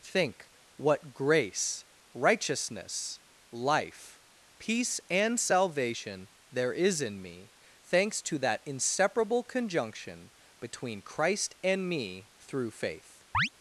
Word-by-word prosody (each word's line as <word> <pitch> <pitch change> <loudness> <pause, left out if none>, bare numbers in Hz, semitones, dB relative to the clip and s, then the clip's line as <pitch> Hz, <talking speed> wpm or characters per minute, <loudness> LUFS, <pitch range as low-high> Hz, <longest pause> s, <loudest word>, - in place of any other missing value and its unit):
Think - - -1 0.3
what 145 -2 +1
grace, 135 - +2 0.3
righteousness, - - +1 0.3
life, 130 +6 -1 0.4
peace, 235 +2 0
and 220 +6 +4
salvation 120 - +1 0.2
there 125 0 0
is 185 -3 +3
in 100 -6 -5
me, 90 +1 -16 0.3
thanks 190 +4 +3
to 155 - -2
that 130 -1 0
inseparable 200 - +2
conjunction 140 - -4 0.3
between 110 -6 -9
Christ 175 - 0
and 190 0 +1
me 110 - -5
through 125 -5 -5
faith! - - -8
150 Hz, 100 wpm, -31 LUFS, 115-190 Hz, 0.4 s, and